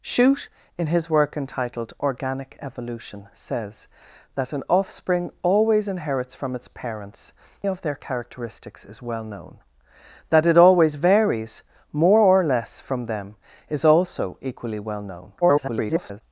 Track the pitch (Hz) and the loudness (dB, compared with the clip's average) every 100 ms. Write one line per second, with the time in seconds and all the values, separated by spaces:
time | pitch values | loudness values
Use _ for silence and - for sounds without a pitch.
0 | - - 254 277 - _ _ - 156 170 | -2 2 4 2 -4 _ _ -6 0 0
1 | 160 156 147 151 135 - 123 - 117 - | 2 2 2 -2 -6 -4 -4 -4 -8 -4
2 | 143 127 131 135 131 - 135 - 120 117 | -4 -2 -6 -6 -10 -12 -12 -8 -8 -8
3 | - 104 98 - - 127 104 110 - _ | -10 -14 -16 -12 -6 -6 -6 -10 -14 _
4 | - - _ - 131 143 - 185 196 - | -20 -20 _ -8 -6 -6 0 0 0 -8
5 | - 180 175 _ 180 208 220 214 202 185 | -2 -2 -2 _ 0 2 2 0 0 -6
6 | 151 135 127 - 131 127 - - 120 107 | -4 -4 -4 -8 -6 -6 -10 -10 -8 -8
7 | 101 - - _ - _ 196 185 165 143 | -10 -12 -14 _ -20 _ -6 -4 -4 -6
8 | - 127 117 - 117 - 113 - - 107 | -6 -6 -6 -8 -8 -8 -12 -16 -16 -12
9 | 120 113 110 101 82 - _ _ _ _ | -6 -6 -6 -10 -14 -20 _ _ _ _
10 | - - _ 160 165 165 180 185 160 143 | -20 -20 _ 4 6 8 8 8 4 4
11 | 175 208 214 113 110 - _ _ _ 147 | 4 4 2 -2 -4 -10 _ _ _ 0
12 | 170 220 202 190 170 123 113 - - 127 | 4 6 6 4 4 0 -2 -10 -6 -6
13 | 117 107 98 107 _ - _ 147 156 160 | -4 -6 -8 -16 _ -20 _ 2 4 4
14 | 180 - 98 - 135 - 117 107 107 104 | 2 -4 -6 -6 -10 -8 -8 -6 -6 -8
15 | 104 90 98 - 175 170 135 113 107 160 | -8 -12 -14 -2 2 2 0 -4 -2 -4
16 | - 104 _ | -4 -14 _